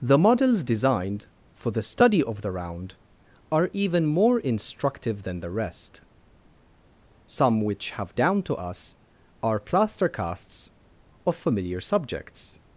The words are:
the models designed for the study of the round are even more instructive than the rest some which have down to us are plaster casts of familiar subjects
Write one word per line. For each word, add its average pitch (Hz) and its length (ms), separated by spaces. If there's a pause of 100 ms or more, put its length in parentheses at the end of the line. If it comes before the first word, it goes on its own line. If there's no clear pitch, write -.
the 131 140
models 233 460
designed 107 640 (260)
for - 160
the 107 140
study 214 400
of 104 180
the 101 100
round 87 440 (560)
are 165 200
even 175 360
more 214 320
instructive 113 840
than 90 200
the 85 100
rest - 500 (1300)
some 113 340
which 104 300
have - 240
down 180 300
to - 120
us - 420 (440)
are 110 180
plaster 196 500
casts - 600 (560)
of 170 100
familiar 92 460
subjects - 800 (180)